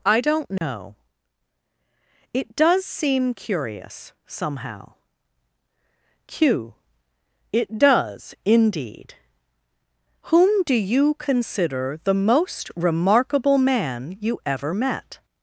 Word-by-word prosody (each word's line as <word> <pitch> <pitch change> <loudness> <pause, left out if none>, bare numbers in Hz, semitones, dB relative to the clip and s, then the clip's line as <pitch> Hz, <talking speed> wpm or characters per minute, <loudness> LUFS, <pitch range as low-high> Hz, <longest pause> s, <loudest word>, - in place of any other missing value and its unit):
I 220 +3 +5
don't 300 +2 -1
know. 130 - -6 1.4
It 260 +2 -4
does 350 +5 +4
seem 265 -7 -1
curious, 135 - -7
somehow. 135 -4 -8 1.3
Q. 235 - 0 0.8
It 225 0 -1
does, 235 - +3
indeed. 205 - +1 1.1
Whom 375 +4 +5
do 270 -7 +1
you 255 +8 +2
consider 170 - -2
the 195 - +2
most 230 - +1
remarkable 215 - +2
man 190 - -1
you 225 +2 -3
ever 140 +2 -3
met? 245 +9 -4
220 Hz, 90 wpm, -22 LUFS, -, 1.4 s, I